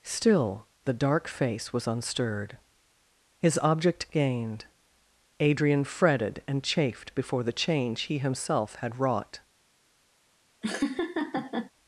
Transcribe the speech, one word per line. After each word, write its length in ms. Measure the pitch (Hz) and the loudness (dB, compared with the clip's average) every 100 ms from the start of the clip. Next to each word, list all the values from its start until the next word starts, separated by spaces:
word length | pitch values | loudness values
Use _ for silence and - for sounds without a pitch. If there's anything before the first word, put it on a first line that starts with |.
Still 600 | - - 233 196 110 101 - _ | -8 2 4 6 4 -2 -12 _
the 80 | - | -4
dark 340 | 117 139 160 - | 0 2 2 -2
face 440 | - 135 117 - | -2 -2 -2 -4
was 160 | 120 117 | -4 -2
unstirred. 680 | 117 - - 120 104 101 - _ _ _ _ _ _ _ _ | -2 -4 -2 -2 -2 -6 -12 _ _ _ _ _ _ _ _
His 220 | 170 165 | 2 4
object 500 | 151 160 175 170 - | 2 4 2 0 -2
gained, 540 | 160 139 123 113 110 - _ _ _ _ _ _ _ | 0 2 0 -4 -8 -12 _ _ _ _ _ _ _
Adrian 440 | 147 147 147 143 | 2 4 4 4
fretted 600 | 139 - 175 135 104 - - | 0 4 4 4 0 -4 -4
and 160 | 139 | -4
chafed 500 | - - 135 110 - | 0 0 0 -2 -8
before 280 | - - 131 | -6 -2 0
the 100 | 117 | 0
change 480 | - - 156 123 113 | -2 0 0 0 -2
he 140 | - 147 | -4 -2
himself 580 | 135 131 - 147 107 | -2 -2 0 0 0
had 240 | - 120 123 | -6 -8 -2
wrought. 420 | 135 113 - - _ _ _ _ _ _ _ _ _ _ _ _ 214 - 269 269 339 330 - 262 - 240 - _ | 0 0 -4 -16 _ _ _ _ _ _ _ _ _ _ _ _ -8 -4 -4 -4 -4 -4 -4 -6 -6 -8 -8 _